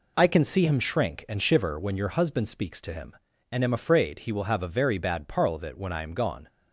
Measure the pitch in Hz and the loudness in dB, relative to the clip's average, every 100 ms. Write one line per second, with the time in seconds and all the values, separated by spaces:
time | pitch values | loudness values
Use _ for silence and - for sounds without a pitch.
0 | _ - 175 170 143 - 170 139 - 170 | _ 4 6 6 6 4 4 2 2 0
1 | 92 76 - 101 - 160 85 76 98 98 | 0 -4 -8 -4 2 4 2 -2 -4 -2
2 | 101 - 165 127 104 - 87 - - 80 | -2 0 0 0 -4 -4 -6 -6 -8 -10
3 | 62 - _ _ _ 123 123 120 - 165 | -12 -18 _ _ _ -2 0 0 2 2
4 | 85 73 - 101 101 107 87 92 135 98 | 2 -4 -6 -4 -2 -2 -2 0 0 0
5 | 90 85 73 - 135 80 78 65 95 82 | -2 -4 -4 0 0 -2 -8 -8 -6 -6
6 | 80 85 110 64 - _ _ | -6 -4 -4 -4 -16 _ _